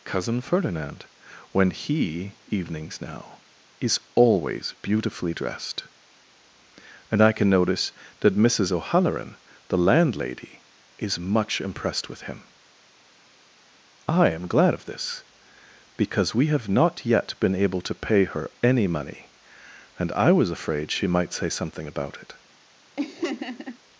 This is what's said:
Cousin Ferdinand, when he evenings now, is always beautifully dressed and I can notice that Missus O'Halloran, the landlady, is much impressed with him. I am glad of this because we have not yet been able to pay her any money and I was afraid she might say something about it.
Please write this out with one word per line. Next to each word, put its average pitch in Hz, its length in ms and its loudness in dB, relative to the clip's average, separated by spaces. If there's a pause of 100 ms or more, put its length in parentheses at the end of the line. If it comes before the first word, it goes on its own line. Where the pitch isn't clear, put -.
Cousin 117 380 -2
Ferdinand, 90 640 -4 (460)
when 95 200 2
he 98 640 -4 (120)
evenings 82 540 -6
now, - 400 -14 (380)
is 123 200 -2 (160)
always 87 640 4
beautifully 101 520 -2
dressed - 540 -8 (1200)
and 107 120 4
I 110 120 8
can 101 160 2
notice 92 420 2 (300)
that 98 160 4
Missus 107 340 2
O'Halloran, 87 640 -2 (320)
the 92 100 0
landlady, 90 880 2 (340)
is 98 220 -4
much 101 400 0
impressed - 480 -6
with - 140 -14
him. - 260 -12 (1600)
I 160 220 4
am 85 180 -4
glad 160 260 4
of - 120 -8
this - 400 -10 (720)
because 101 360 0
we 131 140 2
have 135 220 -2
not 143 360 2
yet 113 360 2
been 95 120 2
able 95 280 0
to - 120 -6
pay 101 300 2
her - 260 -4 (140)
any 120 240 4
money 78 440 -6 (680)
and 87 140 -2
I 117 180 4
was 135 200 2
afraid 78 380 -4
she - 160 -4
might 87 280 0
say - 160 -4
something 80 360 -8
about 73 300 -8
it. - 200 -18 (1600)